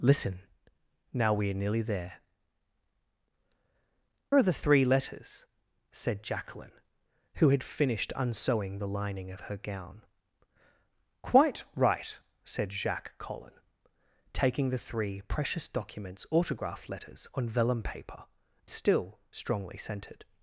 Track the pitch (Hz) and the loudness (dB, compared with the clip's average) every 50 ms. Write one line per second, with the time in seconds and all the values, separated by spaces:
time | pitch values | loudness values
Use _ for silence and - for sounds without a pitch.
0 | - 123 143 - - 101 92 90 - _ _ _ _ - _ _ _ _ _ _ | 8 6 6 6 4 -2 -4 -6 -14 _ _ _ _ -20 _ _ _ _ _ _
1 | _ _ - 127 113 110 104 104 104 101 95 98 98 101 107 113 110 113 104 92 | _ _ -2 2 4 4 4 4 2 0 0 0 0 0 0 0 0 0 -2 -4
2 | 87 90 - - _ _ _ _ _ _ _ _ _ _ _ _ _ _ _ _ | -4 -8 -12 -18 _ _ _ _ _ _ _ _ _ _ _ _ _ _ _ _
3 | _ _ _ _ _ _ _ _ _ _ _ _ _ _ _ _ _ _ _ _ | _ _ _ _ _ _ _ _ _ _ _ _ _ _ _ _ _ _ _ _
4 | _ _ _ _ _ _ 277 285 220 190 165 - - 143 147 139 131 123 127 135 | _ _ _ _ _ _ 4 6 6 4 2 0 4 4 6 6 6 6 4 2
5 | - - - - - - - - - _ _ _ _ _ _ _ _ _ - - | 2 -2 -10 -12 -14 -16 -16 -16 -18 _ _ _ _ _ _ _ _ _ -16 -4
6 | - 120 107 104 - - 110 104 - - - - - - - - _ _ _ _ | -4 -2 -2 -2 -4 -6 -6 -6 -6 -12 -14 -16 -16 -18 -20 -20 _ _ _ _
7 | _ _ _ _ _ _ _ - 165 139 139 135 - - - - 151 131 117 107 | _ _ _ _ _ _ _ 4 6 6 6 4 0 -8 0 2 2 2 2 0
8 | - - - 131 131 123 113 - - - 123 107 101 95 98 98 101 98 98 101 | -2 -4 -2 -2 0 0 0 2 2 2 2 2 0 -2 -4 -4 -4 -2 -2 -2
9 | 104 101 98 95 92 92 92 - - - 104 98 - 110 98 95 90 - - 110 | -2 -2 -4 -4 -6 -8 -10 -10 -8 -8 -8 -6 -6 -6 -6 -6 -8 -10 -14 -18
10 | - _ _ _ _ _ _ _ _ _ _ _ _ _ _ _ _ _ _ _ | -20 _ _ _ _ _ _ _ _ _ _ _ _ _ _ _ _ _ _ _
11 | _ _ _ _ - - - 254 311 302 - - - _ _ 131 127 110 90 - | _ _ _ _ -6 8 8 8 8 8 0 -6 -14 _ _ 2 4 4 4 2
12 | - - - - _ _ _ _ _ - - - 107 95 101 101 - 110 90 - | -4 -14 -16 -18 _ _ _ _ _ -6 -4 -4 -4 -4 -4 -4 -4 -4 -4 -4
13 | - - _ _ - - 110 - - - _ - _ _ _ _ _ _ _ _ | -8 -14 _ _ -10 -10 -10 -10 -10 -18 _ -20 _ _ _ _ _ _ _ _
14 | _ _ _ _ _ _ - - - 131 127 - 135 131 123 120 - - - 113 | _ _ _ _ _ _ -2 2 2 2 2 2 0 0 -2 -4 -6 -6 -4 -4
15 | 107 101 98 98 - _ - - 139 - - 160 - - - 120 101 - - 110 | -4 -4 -4 -8 -4 _ -2 -2 0 -2 -2 -4 -6 -4 -4 -6 -6 -6 -10 -10
16 | 101 92 92 - - - 156 165 175 - - 113 104 87 85 - - - 95 98 | -10 -10 -10 -12 -8 0 2 2 2 2 -4 -4 -4 -6 -6 -8 -10 -10 -10 -10
17 | - - - - - - - 135 123 117 110 120 113 120 123 117 104 - - - | -10 -14 -12 -12 -12 -6 -4 -4 -4 0 2 2 2 2 2 0 -2 -6 -8 -8
18 | - - - - - _ _ _ _ _ _ _ _ - - - - 208 185 131 | -12 -12 -14 -16 -18 _ _ _ _ _ _ _ _ -6 -6 0 2 4 2 2
19 | 90 95 - _ _ _ - - - - 117 101 95 87 - 101 - - 107 98 | 0 -4 -12 _ _ _ -10 -8 -2 -2 -2 -2 -2 -6 -8 -6 -6 -4 -4 -6
20 | - - - _ - _ _ _ | -8 -12 -16 _ -20 _ _ _